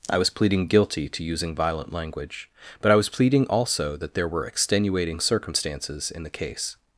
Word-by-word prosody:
I 90 - +2
was 90 0 +4
pleading 95 -1 +1
guilty 95 -6 +3
to 85 - -6
using 80 0 -4
violent 80 +1 -3
language, 80 -3 -9 0.3
but 105 - +5
I - - +9
was 105 -1 +4
pleading 130 +4 +4
also 115 - 0
that - - -10
there 85 - 0
were 85 0 -4
extenuating 95 -5 0
circumstances 75 -3 -1
in 85 - -11
the 75 - -11
case. - - -6
85 Hz, 180 wpm, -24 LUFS, 80-105 Hz, 0.3 s, I